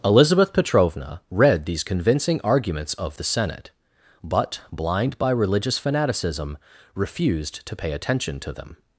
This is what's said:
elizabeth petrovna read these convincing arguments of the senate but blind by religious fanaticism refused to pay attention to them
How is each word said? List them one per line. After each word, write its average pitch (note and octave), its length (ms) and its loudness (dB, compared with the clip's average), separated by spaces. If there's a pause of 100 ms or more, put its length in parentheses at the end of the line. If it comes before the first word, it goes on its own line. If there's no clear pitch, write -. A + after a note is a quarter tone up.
elizabeth D3+ 480 6
petrovna E2 760 0
read F#2+ 360 2
these E2 180 -4
convincing G#2+ 600 0
arguments G#2 520 -2
of D#2 240 -8
the - 60 -10
senate - 480 -4 (520)
but F2+ 380 -2 (100)
blind F2+ 460 -2
by C3 120 0
religious G#2+ 480 0
fanaticism F2 800 -4 (360)
refused F#2+ 720 -2
to - 100 -10
pay D#2+ 160 -4
attention D2+ 480 -4
to - 140 -8
them - 240 -14 (200)